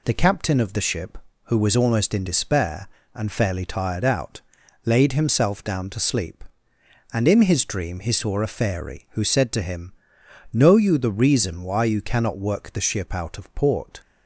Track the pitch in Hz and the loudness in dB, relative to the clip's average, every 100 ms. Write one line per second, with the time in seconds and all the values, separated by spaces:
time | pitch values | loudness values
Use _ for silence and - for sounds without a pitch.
0 | - - 180 196 - 139 104 101 - 82 | -2 4 2 2 0 0 0 -2 -4 -6
1 | 92 - - _ - 117 104 117 120 113 | -8 -14 -20 _ -2 2 2 2 2 2
2 | - 104 95 - - 147 92 78 95 - | 0 -4 -4 -6 0 0 0 -6 -14 -20
3 | _ - 107 - 101 92 92 - 92 90 | _ -8 -6 0 0 0 -6 -4 -4 -2
4 | 127 101 64 - _ _ _ _ - 117 | -2 -2 -6 -16 _ _ _ _ 0 2
5 | 139 131 156 - 107 101 107 95 92 101 | 4 2 0 0 0 -2 -6 -6 -6 -6
6 | - 120 87 - - _ _ _ _ _ | -4 -4 -6 -12 -20 _ _ _ _ _
7 | _ 120 123 220 190 151 - 98 85 90 | _ 2 4 6 6 4 0 -6 -6 -6
8 | 113 113 107 98 110 - 107 87 69 69 | -4 -2 -2 -2 -4 -2 -2 -2 -8 -12
9 | _ - 107 - 127 113 87 87 87 - | _ -4 0 0 0 -2 -6 -8 -12 -20
10 | _ _ _ - - 113 151 214 202 151 | _ _ _ -20 -6 4 8 8 4 2
11 | 120 98 135 135 95 90 90 101 117 107 | 0 2 4 4 0 -6 -4 -2 0 -2
12 | - 117 113 98 101 101 - 107 - 107 | 0 0 0 -2 -4 -4 -6 -6 -4 -4
13 | 90 90 82 - - - 143 98 - - | -4 -6 -6 -12 -12 0 0 0 -6 -18
14 | _ _ | _ _